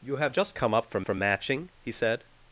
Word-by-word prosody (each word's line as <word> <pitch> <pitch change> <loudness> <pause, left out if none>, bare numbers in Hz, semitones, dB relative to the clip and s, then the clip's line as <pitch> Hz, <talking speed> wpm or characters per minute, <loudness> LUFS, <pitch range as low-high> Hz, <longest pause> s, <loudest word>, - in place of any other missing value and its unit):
"You 140 +3 -4
have 145 -1 0
just 200 +6 +1
come 120 -3 +1
up 115 +1 +2
from 95 - -2
from 95 - -2
Matching?" 130 - +1
he 120 - -7
said. 115 0 +1
120 Hz, 240 wpm, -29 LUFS, 110-145 Hz, -, up